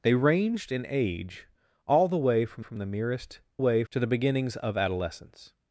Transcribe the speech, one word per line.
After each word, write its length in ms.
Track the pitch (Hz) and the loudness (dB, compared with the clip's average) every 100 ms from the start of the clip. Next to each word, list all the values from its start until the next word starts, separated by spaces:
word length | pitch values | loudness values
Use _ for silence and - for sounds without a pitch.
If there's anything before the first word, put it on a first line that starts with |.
They 140 | 123 | 4
ranged 560 | 123 143 170 220 226 - | 4 4 4 0 -2 -4
in 140 | 127 - | -6 -4
age 600 | 139 107 87 90 - - _ _ _ - | 0 0 -2 -8 -14 -20 _ _ _ 0
all 200 | 147 180 | 2 2
the 100 | 175 | 2
way 280 | 131 113 | 2 2
from 200 | 117 - | 0 -6
from 200 | 110 107 | -12 -8
the 80 | 98 | -6
merest 540 | 101 117 123 - - _ - | -4 -4 -6 -10 -20 _ -2
way 280 | 127 117 117 | 2 2 0
to 80 | 131 | -2
the 80 | 120 | 0
beginnings 500 | 123 135 135 127 - | 0 2 0 -2 -4
of 200 | 113 98 | -4 0
adolescence. 760 | 95 92 85 - - - - _ _ | 0 -2 -4 -8 -20 -20 -20 _ _